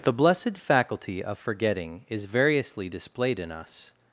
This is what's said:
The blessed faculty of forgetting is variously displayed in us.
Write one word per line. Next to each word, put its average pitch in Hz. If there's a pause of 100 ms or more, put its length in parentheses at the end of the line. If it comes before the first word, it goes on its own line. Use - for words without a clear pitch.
The 139
blessed 175
faculty 107
of 101
forgetting 98
is 104
variously 123
displayed 101
in 82
us. - (220)